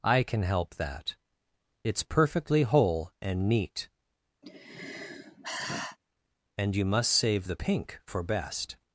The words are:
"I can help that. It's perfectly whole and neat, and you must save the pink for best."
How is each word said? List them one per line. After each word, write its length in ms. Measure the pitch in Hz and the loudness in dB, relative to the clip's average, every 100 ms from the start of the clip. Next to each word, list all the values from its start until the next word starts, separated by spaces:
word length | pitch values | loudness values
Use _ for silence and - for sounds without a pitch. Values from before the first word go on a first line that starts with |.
"I 200 | 101 127 | 4 2
can 200 | 117 113 | 2 0
help 320 | 92 95 87 | 2 0 -2
that. 400 | - 76 69 - - _ _ _ _ _ _ | -4 -6 -6 -10 -12 _ _ _ _ _ _
It's 200 | 117 - | -4 -4
perfectly 600 | - - 151 170 - 151 | 0 4 4 2 2 2
whole 480 | 123 147 98 82 82 _ | 6 6 6 2 -4 _
and 260 | 98 92 98 | -4 0 2
neat, 420 | 113 92 - - _ _ _ _ _ - - - - - - - - - - - - - - - - _ _ _ _ _ - | 2 0 -8 -12 _ _ _ _ _ -20 -20 -20 -16 -14 -14 -14 -16 -18 -16 -10 -8 -6 -6 -6 -12 _ _ _ _ _ -2
and 180 | 101 | 0
you 100 | 98 | 2
must 260 | 98 107 117 | 2 2 2
save 380 | - 117 104 90 | 2 2 0 -2
the 100 | |
pink 480 | 87 - 180 - - - | -4 -2 -2 -4 -14 -8
for 160 | 92 | -6
best." 540 | 85 104 73 - - - _ | -2 -4 -4 -8 -10 -14 _